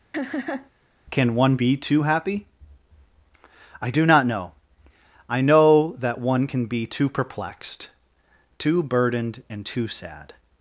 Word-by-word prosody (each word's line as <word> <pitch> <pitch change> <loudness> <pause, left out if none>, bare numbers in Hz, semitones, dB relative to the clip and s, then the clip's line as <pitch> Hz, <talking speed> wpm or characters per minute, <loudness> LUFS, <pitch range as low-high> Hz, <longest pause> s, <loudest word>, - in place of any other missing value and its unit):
Can 120 -4 +1
one 130 +2 +4
be 130 +2 +2
too 145 +2 +1
happy? 165 +7 -1 1.3
I 125 - -4
do 155 +4 +2
not 155 -5 +7
know. 100 -8 -4 0.8
I 120 +2 -1
know 155 +2 +6
that 120 -1 -3
one 130 +2 0
can 130 -4 -3
be 115 0 -4
too 140 +3 -1
perplexed, - - -7 0.7
too 165 +4 +1
burdened 125 -2 -1
and 105 -2 -11
too 120 +1 -4
sad. - - -10
130 Hz, 125 wpm, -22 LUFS, 120-150 Hz, 1.3 s, not